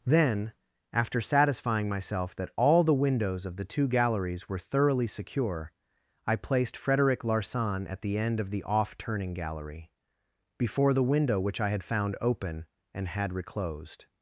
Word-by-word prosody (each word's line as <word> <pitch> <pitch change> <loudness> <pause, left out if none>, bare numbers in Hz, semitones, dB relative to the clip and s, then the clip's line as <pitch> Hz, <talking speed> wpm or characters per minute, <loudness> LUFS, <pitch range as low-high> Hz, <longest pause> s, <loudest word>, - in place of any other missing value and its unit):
"Then, 125 -8 +3 0.4
after 115 +1 +1
satisfying 120 -6 +3
myself 95 -2 -3
that 95 - -6
all 170 +4 +6
the 155 -1 +5
windows 115 -10 +1
of 90 -1 -7
the 100 - -5
two 140 +9 0
galleries 100 -9 0
were 95 - -3
thoroughly 135 +3 +2
secure, 100 - -3 0.5
I 110 - +2
placed 125 0 -1
Frederic 135 -2 +2
Larsan 110 -3 -1
at 95 0 -9
the 100 0 -2
end 115 0 0
of 100 -3 -4
the 100 -2 -4
'off 105 0 0
turning' 100 -5 -4
gallery, 80 -1 -8 0.7
before 135 +4 +3
the 130 - +3
window 130 -5 +2
which 100 +3 -2
I 105 -1 +1
had 100 -2 -2
found 100 -3 -1
open 95 -9 -2 0.3
and 95 -1 -5
had 100 +1 -3
reclosed. 85 -4 -7
105 Hz, 160 wpm, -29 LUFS, 95-125 Hz, 0.7 s, all